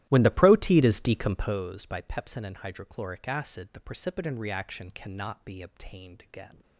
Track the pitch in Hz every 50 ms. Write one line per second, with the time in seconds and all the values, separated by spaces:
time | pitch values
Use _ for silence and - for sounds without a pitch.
0 | _ _ 139 127 113 107 - - - 190 214 208 - - 185 160 131 120 107 -
1 | - 120 110 - - 117 98 - - 113 104 98 92 90 92 101 - _ 95 87
2 | - - - 120 - - - 127 107 98 92 - - 98 90 - 98 _ - -
3 | 104 92 - - - 123 135 151 143 - - - 90 - - 104 _ - 110 -
4 | - 185 - - 175 156 135 113 110 104 98 92 98 - - - 95 90 - -
5 | - 104 95 98 101 107 104 _ _ 110 98 92 90 87 _ _ - - 107 95
6 | 92 90 92 104 - _ - - 95 - - _ _ _ _